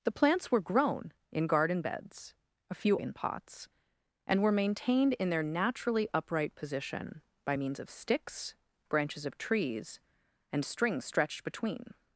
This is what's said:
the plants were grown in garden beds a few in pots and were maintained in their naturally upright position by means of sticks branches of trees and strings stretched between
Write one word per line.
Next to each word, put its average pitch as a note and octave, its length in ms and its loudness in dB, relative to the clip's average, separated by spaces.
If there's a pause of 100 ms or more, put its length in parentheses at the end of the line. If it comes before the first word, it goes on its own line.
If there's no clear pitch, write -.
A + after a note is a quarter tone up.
the A3+ 80 2
plants D#4 400 4
were A3+ 100 4
grown F#3 520 0 (180)
in D#3+ 160 0
garden D#3+ 340 4
beds - 520 -8 (360)
a G3 60 -6
few G3+ 220 4
in - 180 -4
pots - 540 -8 (580)
and G3 160 4
were G#3+ 100 4
maintained B3 640 2
in F#3 160 0
their E3 120 2
naturally G#3 720 0
upright D#3+ 420 0
position C3+ 680 -6 (220)
by C#3+ 120 0
means C#3 240 -2
of - 120 -12
sticks - 640 -4 (340)
branches D3 360 0
of C#3 140 -6
trees C#3 600 -2 (500)
and C#3+ 140 0
strings G3 400 -2
stretched - 400 -2
between - 500 -6 (220)